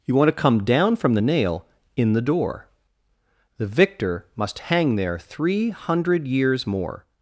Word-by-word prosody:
You 130 Hz, -, -1 dB
want 150 Hz, +3 st, +6 dB
to -, -, +1 dB
come 115 Hz, -8 st, +2 dB
down 180 Hz, -, +3 dB
from 220 Hz, -, +1 dB
the 105 Hz, -, +2 dB
nail 110 Hz, -, 0 dB, 0.3 s
in 110 Hz, -3 st, +2 dB
the 115 Hz, -, +2 dB
door. 150 Hz, +8 st, -2 dB, 0.9 s
The 110 Hz, -, -4 dB
victor 105 Hz, -, +1 dB
must 105 Hz, -1 st, -5 dB
hang 170 Hz, -9 st, +1 dB
there 90 Hz, -3 st, -3 dB
three 190 Hz, -, -2 dB
hundred 170 Hz, -5 st, -1 dB
years 130 Hz, -1 st, +1 dB
more. 95 Hz, -4 st, -5 dB
130 Hz, 165 wpm, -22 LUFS, 105-170 Hz, 0.9 s, want